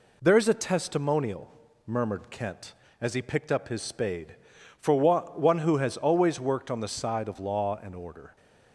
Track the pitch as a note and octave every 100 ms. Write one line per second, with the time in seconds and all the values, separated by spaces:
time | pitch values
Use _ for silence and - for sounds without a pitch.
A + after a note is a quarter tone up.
0 | _ _ D3+ G#3+ A3+ G#3+ - F#3 - D3+
1 | C#3+ D3+ B2 F2 - - - _ - A#2+
2 | A#2 F#2+ - - A2 F2 - - _ _
3 | A#2+ B2+ B2 D3+ - C#3 - A2+ - -
4 | A2 F2 D#2 - - - - _ - C#3
5 | D3+ F3 - - D#3+ E3+ D#3+ D3 C3 -
6 | C#3+ E3+ F3 C3+ B2+ C3+ - A#2+ G#2+ -
7 | A#2+ A2+ G#2+ F#2+ G2 G#2 G2+ G#2 G2 F2+
8 | F2 D2 C#2 _ _ _ _